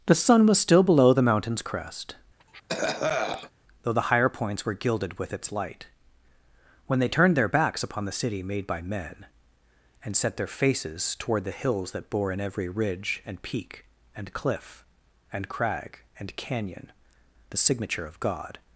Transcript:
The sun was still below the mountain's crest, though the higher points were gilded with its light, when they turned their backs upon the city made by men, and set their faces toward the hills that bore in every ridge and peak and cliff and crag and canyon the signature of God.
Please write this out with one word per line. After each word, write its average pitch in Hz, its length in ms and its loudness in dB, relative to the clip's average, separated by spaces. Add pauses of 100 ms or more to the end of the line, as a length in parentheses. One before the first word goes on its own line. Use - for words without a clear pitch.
The 170 80 8
sun 226 320 8
was 208 100 6
still 170 240 6
below 143 320 8
the 131 80 6
mountain's 117 400 2
crest, - 540 -10 (1700)
though 117 100 0
the 113 160 0
higher 123 200 4
points 104 360 -4
were 107 100 -4
gilded 98 440 -2
with 90 140 -6
its - 180 -10
light, 101 380 -8 (1000)
when 131 140 0
they 123 80 2
turned 175 260 4
their 120 140 2
backs 139 360 0
upon - 220 -6
the 95 140 -6
city 104 240 -4
made 98 240 -4
by 87 160 -6
men, 90 420 -8 (800)
and 104 100 -6
set - 220 -2
their 98 120 -4
faces 95 720 -2
toward 104 280 -2
the 95 120 -8
hills 101 340 -4
that - 180 -10
bore 101 220 -2
in 92 80 -4
every 98 280 -4
ridge 98 560 -4
and 98 180 -10
peak - 440 -10 (280)
and 104 200 -12
cliff - 500 -6 (480)
and 98 160 -8
crag - 520 -6 (200)
and 98 160 -10
canyon - 560 -8 (560)
the - 80 -10
signature 113 500 -2
of - 140 -18
God. - 380 -4 (180)